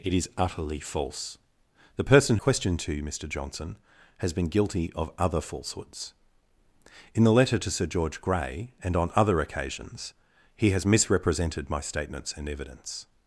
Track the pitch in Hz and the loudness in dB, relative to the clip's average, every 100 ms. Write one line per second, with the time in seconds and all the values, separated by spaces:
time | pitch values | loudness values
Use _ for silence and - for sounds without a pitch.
0 | 95 90 - - 90 - 76 76 - 80 | 2 0 0 -2 -2 -2 -6 -8 -6 -6
1 | 67 - - - _ _ _ _ _ - | -6 -8 -12 -14 _ _ _ _ _ -8
2 | 98 139 139 110 - 127 101 85 - 73 | 6 6 8 2 2 0 0 -2 -2 -6
3 | 73 - 76 71 69 - 85 101 _ _ | -6 -8 -8 -8 -8 -8 -10 -12 _ _
4 | _ _ 92 80 85 104 104 87 82 - | _ _ -4 0 2 2 2 0 -2 -4
5 | 80 - 90 82 - 69 - - - - | -6 0 0 0 -4 -10 -10 -12 -14 -14
6 | - _ _ _ _ _ _ _ - - | -16 _ _ _ _ _ _ _ -20 -20
7 | - - 113 113 131 107 - - 87 87 | -6 4 6 8 6 2 -2 -2 -2 0
8 | 80 - - 90 65 71 120 _ 95 85 | -2 -2 -2 -2 -2 -8 -12 _ -2 0
9 | 85 - 104 85 76 - 67 - 58 117 | 2 4 4 4 0 -4 -8 -8 -14 -14
10 | - _ _ _ _ _ 107 95 95 110 | -16 _ _ _ _ _ 2 2 4 4
11 | - 95 90 80 85 - 69 73 - 78 | 4 2 2 0 -2 -4 -6 -6 -4 -6
12 | 73 73 - - 73 71 71 62 - - | -6 -8 -10 -10 -8 -8 -10 -14 -14 -14
13 | - _ | -16 _